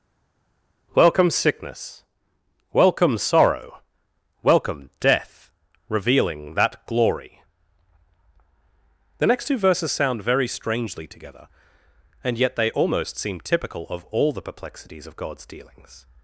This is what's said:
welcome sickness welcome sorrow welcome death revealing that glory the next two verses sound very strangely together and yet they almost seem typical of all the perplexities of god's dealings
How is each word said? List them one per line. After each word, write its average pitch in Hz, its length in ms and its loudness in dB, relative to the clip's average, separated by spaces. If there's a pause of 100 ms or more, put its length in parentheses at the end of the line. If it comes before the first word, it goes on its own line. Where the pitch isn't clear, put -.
(960)
welcome 170 340 6
sickness - 720 -4 (720)
welcome 160 440 4
sorrow 82 600 2 (640)
welcome 101 480 2 (100)
death - 520 -2 (360)
revealing 95 680 0
that 107 320 0
glory 98 560 -2 (1800)
the 156 80 2
next 247 180 0
two 269 120 -2
verses 185 340 0
sound 127 320 -2
very 127 240 0
strangely 110 580 -6
together 69 420 -18 (760)
and 120 160 -4
yet 127 160 0
they 113 160 0
almost 139 460 -2
seem 95 220 -6
typical - 480 -4
of 90 180 -8
all 139 260 0
the 101 100 -8
perplexities 80 640 -14
of 78 100 -18
god's 78 300 -10
dealings - 600 -20 (160)